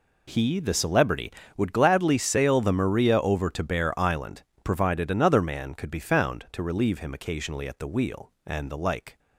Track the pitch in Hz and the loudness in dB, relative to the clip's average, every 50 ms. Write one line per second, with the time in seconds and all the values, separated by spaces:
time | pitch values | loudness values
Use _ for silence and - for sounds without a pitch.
0 | _ _ _ _ _ - - 117 113 123 165 196 165 95 85 - - 82 85 117 | _ _ _ _ _ -4 0 0 0 2 0 -2 -2 -2 -2 -2 -2 2 2 2
1 | 147 92 82 69 57 - - - - - _ - 101 90 - 113 135 170 185 190 | 4 2 0 -4 -4 -12 -14 -18 -20 -16 _ -4 -4 0 2 4 4 6 4 4
2 | 180 160 143 120 - - - 139 139 143 135 131 110 101 92 92 95 95 101 113 | 4 2 2 2 2 0 2 2 4 4 4 4 4 2 2 2 2 2 2 4
3 | 123 117 113 104 - 95 101 87 92 85 - - 82 76 90 85 85 80 - - | 4 4 4 4 4 2 2 2 0 -2 -2 -4 -4 -2 -2 0 0 -2 0 0
4 | 92 87 85 73 65 52 - - _ _ _ _ _ - 92 - 98 92 87 80 | 0 0 0 -2 -6 -10 -14 -16 _ _ _ _ _ -4 0 2 2 2 2 0
5 | 85 78 92 107 147 185 156 110 87 78 71 69 67 69 - - - 78 - 82 | -2 -2 0 2 4 6 4 4 4 2 -4 -6 -8 -10 -10 -12 -10 -8 -8 -10
6 | - - 165 160 95 65 62 58 - - - - 87 85 85 98 123 113 92 - | -2 0 2 2 2 0 -4 -8 -14 -12 -8 -6 -4 -4 -2 0 0 0 -2 -4
7 | 82 73 67 - - - 82 76 - - 76 69 69 67 - _ 73 71 85 123 | -6 -10 -10 -8 -6 -6 -6 -6 -6 -6 -6 -6 -8 -8 -10 _ -10 -6 -4 -4
8 | 123 73 50 - - _ _ _ _ - 78 76 71 67 73 73 85 92 80 60 | -4 -4 -6 -12 -16 _ _ _ _ -8 -6 -6 -6 -6 -8 -4 -2 -2 -2 -4
9 | _ - - _ _ _ _ | _ -18 -20 _ _ _ _